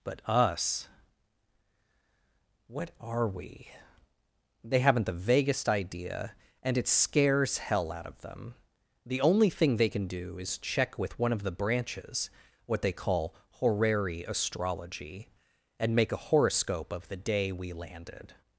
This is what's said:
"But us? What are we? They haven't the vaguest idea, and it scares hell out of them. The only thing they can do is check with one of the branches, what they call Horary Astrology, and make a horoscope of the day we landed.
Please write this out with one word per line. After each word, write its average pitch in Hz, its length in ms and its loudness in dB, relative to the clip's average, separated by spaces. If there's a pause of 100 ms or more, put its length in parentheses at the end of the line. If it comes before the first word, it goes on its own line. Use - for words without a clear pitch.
"But - 240 -10
us? 107 600 0 (1800)
What 113 320 -8
are 117 280 0
we? 95 400 -8 (960)
They 127 160 2
haven't 123 260 6
the 95 80 0
vaguest 123 560 2
idea, 90 640 -4 (280)
and 127 140 2
it 123 100 0
scares 139 720 2
hell 90 320 -2
out 85 160 -8
of - 160 -14
them. - 340 -12 (500)
The 127 160 -4
only 196 280 6
thing 139 280 4
they 110 120 4
can 101 200 0
do 90 320 -6
is 92 200 -6
check - 400 -2
with - 200 -2
one 120 140 2
of 104 100 -2
the 98 80 -2
branches, - 800 -4 (360)
what 110 180 0
they 95 100 2
call 90 420 0 (260)
Horary 104 640 2
Astrology, 90 1040 -6 (500)
and 113 160 0
make 113 160 4
a - 200 -6
horoscope 98 600 2
of 90 180 -8
the 98 80 -8
day 98 360 -2
we 90 200 -8
landed. 82 640 -14 (240)